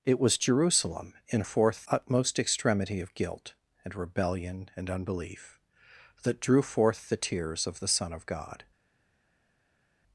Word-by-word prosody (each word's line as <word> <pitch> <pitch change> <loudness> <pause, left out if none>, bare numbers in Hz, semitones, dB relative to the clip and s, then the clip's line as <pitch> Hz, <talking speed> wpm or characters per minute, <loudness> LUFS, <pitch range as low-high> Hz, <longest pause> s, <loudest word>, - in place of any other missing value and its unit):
It 130 -1 +3
was 120 -6 +5
Jerusalem, 155 +7 +3
in - - 0
forth 110 +1 +1
utmost 130 0 +1
extremity 100 -4 +1
of 90 +2 -10
guilt, - - -6 0.3
and 95 +2 -10
rebellion, 90 +1 -4
and 90 +1 -8
unbelief, 95 -1 -7 0.6
that 120 0 -1
drew 135 +2 +6
forth 110 -4 +1
the 115 - 0
tears 85 -6 -3
of - - -8
the - - -8
Son 85 - +3
of 80 - -12
God. - - -9
100 Hz, 135 wpm, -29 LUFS, 90-125 Hz, 0.6 s, drew